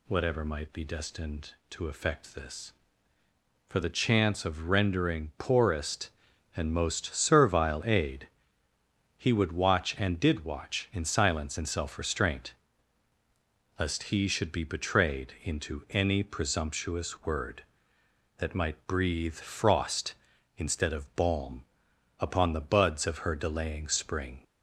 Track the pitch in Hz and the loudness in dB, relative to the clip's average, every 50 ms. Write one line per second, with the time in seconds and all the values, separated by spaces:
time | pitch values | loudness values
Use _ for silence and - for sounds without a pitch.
0 | _ - 101 90 82 85 78 78 78 76 76 76 78 - - 87 80 73 82 76 | _ 0 0 2 2 0 -2 -2 -4 -4 -4 -6 -8 -8 -8 -10 -8 -6 -6 -8
1 | 76 - - - 82 76 73 73 69 - - _ _ _ - - 87 76 71 - | -8 -8 -8 -8 -6 -6 -6 -8 -10 -14 -20 _ _ _ -10 -8 -6 -8 -6 -2
2 | - 80 73 - - - - - 71 - - - - - _ _ _ _ _ _ | -4 -4 -4 -4 -12 -18 -16 -14 -14 -12 -14 -14 -14 -16 _ _ _ _ _ _
3 | _ _ _ _ _ _ _ _ _ _ _ _ _ _ - 98 80 85 - - | _ _ _ _ _ _ _ _ _ _ _ _ _ _ -2 -2 -2 -2 -2 -2
4 | - - 117 110 107 107 98 - - 90 78 78 80 82 95 98 104 101 92 92 | 2 4 4 4 4 2 0 -2 -6 -6 -6 -6 -2 2 4 4 4 4 2 0
5 | 90 87 82 78 78 78 - _ - - 131 123 117 101 80 76 73 - - - | 0 0 -2 -2 -6 -8 -10 _ -2 2 4 4 6 4 2 0 -4 -6 -8 -8
6 | - - _ _ _ _ _ _ _ _ _ 92 80 80 80 85 85 80 - - | -12 -16 _ _ _ _ _ _ _ _ _ -4 -2 0 2 2 2 0 0 -4
7 | - - - - - - 160 151 139 104 87 82 80 80 76 76 - 117 110 95 | -8 -8 -4 -2 4 6 8 8 8 8 6 2 2 2 0 -2 0 2 2 2
8 | 78 69 67 69 - - _ _ _ _ _ _ _ _ _ _ _ _ _ _ | 2 0 -6 -10 -14 -18 _ _ _ _ _ _ _ _ _ _ _ _ _ _
9 | _ _ _ _ - 131 120 104 98 80 80 87 90 95 95 92 - - - - | _ _ _ _ 2 2 4 4 2 2 2 2 4 4 4 4 2 -4 -4 -2
10 | 104 92 87 82 - 156 160 - 78 80 73 71 - - - - - - - 90 | -2 -2 0 2 2 2 2 2 -4 -8 -8 -8 -8 -8 -8 -8 -8 -8 -6 -6
11 | 80 - - - 104 95 82 78 73 71 - - 80 - - 85 76 69 - - | -4 0 2 4 4 4 4 0 -4 -6 -6 -6 -6 -4 -4 -4 -4 -6 -8 -8
12 | 78 - - - 107 87 69 64 - - - _ _ _ _ _ _ _ _ _ | -6 -6 0 2 2 2 2 -2 -10 -16 -18 _ _ _ _ _ _ _ _ _
13 | _ _ _ _ _ _ _ _ _ _ _ _ _ _ _ - 82 76 - - | _ _ _ _ _ _ _ _ _ _ _ _ _ _ _ -6 -4 -4 -4 -6
14 | - - 110 101 98 95 - - 98 80 - 87 82 76 80 78 - - - 110 | -4 0 0 2 2 0 0 -2 -4 -4 -4 -6 -4 -4 -6 -6 -6 2 4 4
15 | 90 76 69 67 65 - - - - - 78 73 - - 76 71 - _ - 101 | 4 4 2 -4 -10 -12 -16 -10 -6 -6 -6 -6 -6 -8 -10 -10 -10 _ 0 0
16 | 98 98 98 98 98 - - - 80 76 - 85 80 78 78 - - 90 87 87 | 2 2 2 0 -2 -4 -4 -6 -4 -2 -2 -2 -4 -4 -6 -6 -6 -4 -4 -4
17 | 85 - - - - 82 78 69 62 - - - - _ _ _ _ _ _ _ | -6 -8 -10 -8 -4 -4 -4 -4 -4 -8 -10 -16 -20 _ _ _ _ _ _ _
18 | _ _ _ _ _ _ _ - 87 80 - 92 85 78 76 - _ - 92 92 | _ _ _ _ _ _ _ -8 -8 -4 -2 -2 -2 -2 -4 -8 _ -4 0 0
19 | 92 90 85 82 85 82 80 - - - - - - 107 95 71 65 - - - | 2 2 0 -2 -4 -4 -6 -8 -14 -14 -4 4 6 6 6 6 2 -2 -4 -6
20 | - - - _ _ _ _ _ _ _ _ - 82 73 - - 92 80 76 76 | -6 -6 -10 _ _ _ _ _ _ _ _ -6 -4 -4 -2 0 0 -2 -2 -4
21 | 73 - _ - 87 87 82 76 67 65 65 64 - _ _ _ _ _ _ _ | -8 -6 _ 0 2 2 2 0 -4 -8 -12 -14 -16 _ _ _ _ _ _ _
22 | _ _ _ _ 95 85 - 92 90 85 80 80 73 - 107 104 95 85 78 76 | _ _ _ _ -6 -2 2 2 2 4 2 -2 0 4 6 6 6 4 2 -2
23 | - - 80 - - 87 78 73 - 80 78 80 80 80 78 76 76 76 - - | -4 -4 -4 -4 -4 -4 -4 -2 -4 -4 -2 -2 -4 -4 -4 -6 -4 -4 -4 -4
24 | - - 85 78 67 64 64 65 _ _ _ _ | -2 -4 -6 -6 -6 -8 -14 -18 _ _ _ _